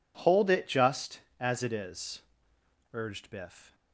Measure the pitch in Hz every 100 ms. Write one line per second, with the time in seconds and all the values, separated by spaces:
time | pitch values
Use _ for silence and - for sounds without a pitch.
0 | _ - 170 190 196 185 - 135 127 143
1 | - - _ _ 123 123 123 110 92 87
2 | - - _ _ _ _ _ _ _ 117
3 | 110 98 - 104 87 - - _ _